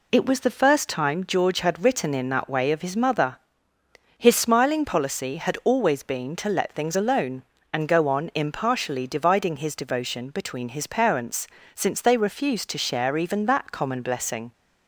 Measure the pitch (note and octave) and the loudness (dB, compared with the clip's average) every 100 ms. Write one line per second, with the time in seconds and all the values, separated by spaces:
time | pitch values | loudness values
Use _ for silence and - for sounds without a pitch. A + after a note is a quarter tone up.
0 | _ A#3+ - C4 B3 - C4+ D4 - - | _ 2 2 0 0 2 4 4 0 -2
1 | C#3+ E3 F#3 F#3 F3+ F3+ F3+ E3 F3+ - | -2 -2 -2 2 2 2 -2 2 0 0
2 | D#3 C#3 B2+ C3 - C3 C3+ D3+ F3+ G3 | -2 -2 -2 -2 -2 0 0 -2 -4 0
3 | C4 B3 C3 - _ _ _ _ _ _ | 0 2 0 -2 _ _ _ _ _ _
4 | _ _ A#3+ - - A#3 C4 D#4 D4 F3 | _ _ 4 6 2 4 4 2 0 0
5 | C#3 - C3 D3+ F#3 - - C4 F#3+ C#3+ | 0 -4 -6 -4 -4 0 2 4 2 0
6 | - C3 B2+ E3+ G#3 F3 - - D#3 F3+ | -4 -6 -4 -4 -2 -2 -2 -4 -2 0
7 | G#3+ C4 C3+ C3 _ _ _ D#3+ D3+ E3+ | 0 0 0 -6 _ _ _ -4 2 4
8 | D3 C3+ D#3+ D#3 D3+ - A3+ B3 - C3 | 4 0 -2 -4 -4 -2 -2 -2 -2 -6
9 | C3 D3+ E3 G3 G3 C#3+ D3+ - C3+ B2+ | -4 0 2 2 0 -4 -6 -6 -4 -4
10 | B2 B2 B2+ G3 - C3 B2 C#3+ - - | -4 -8 -8 -8 -8 -8 -8 -6 -6 0
11 | A#3 D3 A#2 - - - - - G3 D#3+ | 2 2 -2 -8 -8 -16 -20 -4 -2 2
12 | A#3+ A#3+ G3+ - C#4+ A3 - D3+ - B2 | 4 4 2 -2 -2 -2 -4 -6 -4 0
13 | B2+ D3+ F3 G3+ G#3+ C4 - - C#3 B2+ | 0 0 -2 0 2 0 -2 -6 -4 -2
14 | B2 B2 - A#2 A#2 _ _ _ | -4 -4 -4 -6 -10 _ _ _